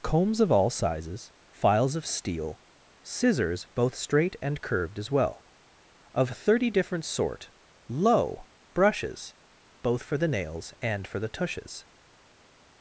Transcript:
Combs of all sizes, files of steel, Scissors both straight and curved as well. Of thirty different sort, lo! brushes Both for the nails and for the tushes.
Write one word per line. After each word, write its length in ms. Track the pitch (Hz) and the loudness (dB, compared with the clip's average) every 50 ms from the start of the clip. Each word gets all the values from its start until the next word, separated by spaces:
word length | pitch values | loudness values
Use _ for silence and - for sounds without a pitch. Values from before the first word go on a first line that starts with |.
Combs 380 | - - 151 160 185 208 220 214 | -2 2 2 2 2 2 4 2
of 120 | 226 175 | 4 6
all 180 | 127 98 95 117 | 6 6 6 4
sizes, 640 | - - 117 85 82 80 80 80 90 107 - - _ _ _ _ | 2 0 -2 -2 -2 -2 -6 -8 -10 -10 -12 -16 _ _ _ _
files 460 | - - - 101 104 107 127 135 147 | -8 2 4 4 4 4 2 2 0
of 100 | 165 - | -4 -6
steel, 560 | - - - - 107 87 82 78 78 76 - _ _ _ _ _ _ _ _ _ | -6 -8 -6 -4 -4 -4 -4 -4 -6 -8 -12 _ _ _ _ _ _ _ _ _
Scissors 640 | - - - - 247 208 135 98 82 87 90 - - _ | -12 -4 2 2 2 4 4 2 0 0 -4 -6 -6 _
both 220 | 123 120 127 - | 0 0 0 0
straight 400 | - - - - 143 165 180 - - | -6 -4 2 2 2 2 2 -4 -4
and 200 | - 143 147 143 | -4 -4 -4 -4
curved 380 | - - 123 92 87 80 104 104 | -4 -2 -2 -2 -2 -2 -6 -10
as 100 | 104 110 | -6 -2
well. 360 | 139 139 117 65 - - - - _ _ _ _ _ _ _ _ _ _ _ - - | 0 2 2 0 -2 -8 -20 -20 _ _ _ _ _ _ _ _ _ _ _ -6 0
Of 160 | 131 131 123 | 0 0 0
thirty 400 | 123 - - 208 214 240 240 233 | -2 -2 2 2 4 4 2 2
different 360 | 202 190 180 - 185 165 160 | 2 0 0 0 -6 -8 -6
sort, 460 | - - - 101 73 57 - - - _ _ _ _ _ _ _ | -6 -2 -2 -2 -2 -2 -8 -14 -20 _ _ _ _ _ _ _
lo! 600 | - 120 143 185 226 240 165 87 60 50 - - _ _ _ _ _ _ | -8 -2 2 4 4 4 4 2 0 -4 -10 -14 _ _ _ _ _ _
brushes 600 | - 190 208 - - - - - - - - - _ _ _ _ _ _ _ _ _ | 4 4 4 4 0 -6 -8 -8 -10 -16 -18 -20 _ _ _ _ _ _ _ _ _
Both 220 | - 120 120 123 - | -2 0 0 0 -2
for 140 | - 156 | -4 -2
the 100 | 143 170 | 0 0
nails 460 | 165 131 101 87 78 80 82 - - - _ | 0 0 -2 -2 -4 -8 -10 -10 -12 -12 _
and 260 | - 117 104 98 95 | -4 -2 -2 -2 -4
for 120 | - - 101 | -6 -6 -6
the 100 | 107 110 | -6 -6
tushes. 560 | - - 180 165 - - - - - - - _ _ _ _ _ _ _ _ _ _ _ _ _ _ _ _ _ _ _ | -4 -4 -4 -4 -4 -10 -10 -12 -16 -16 -18 _ _ _ _ _ _ _ _ _ _ _ _ _ _ _ _ _ _ _